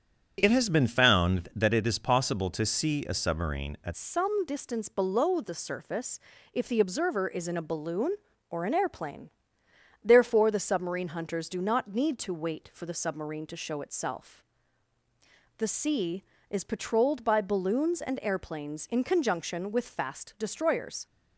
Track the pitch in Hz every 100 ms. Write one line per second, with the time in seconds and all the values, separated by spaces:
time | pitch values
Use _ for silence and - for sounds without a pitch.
0 | _ _ _ - 202 247 226 147 120 -
1 | 127 95 87 92 87 101 107 113 107 -
2 | - 127 131 104 92 - 110 - 156 147
3 | - - 90 78 82 69 71 - - -
4 | - 339 392 415 349 285 - 233 208 -
5 | 190 202 330 359 202 170 - 127 - 190
6 | - - - - - - - 233 190 190
7 | 359 226 190 185 170 170 156 160 156 175
8 | 294 403 _ _ _ 170 175 330 403 -
9 | 151 143 - _ _ _ _ _ _ _
10 | 208 240 240 220 220 208 - 185 175 180
11 | 180 170 165 165 - 185 190 240 208 202
12 | 311 247 - 170 165 160 - - 170 165
13 | 170 151 151 156 156 170 - 147 - -
14 | 151 120 - - _ _ _ _ _ _
15 | _ _ _ _ _ - 220 - 302 285
16 | 175 185 _ _ _ 202 - 202 - 226
17 | 262 285 226 220 196 202 185 240 320 349
18 | - 262 208 190 - 156 147 151 - 247
19 | 247 370 240 170 - 170 196 226 - -
20 | 131 - - _ 214 - 320 214 - -
21 | - _ _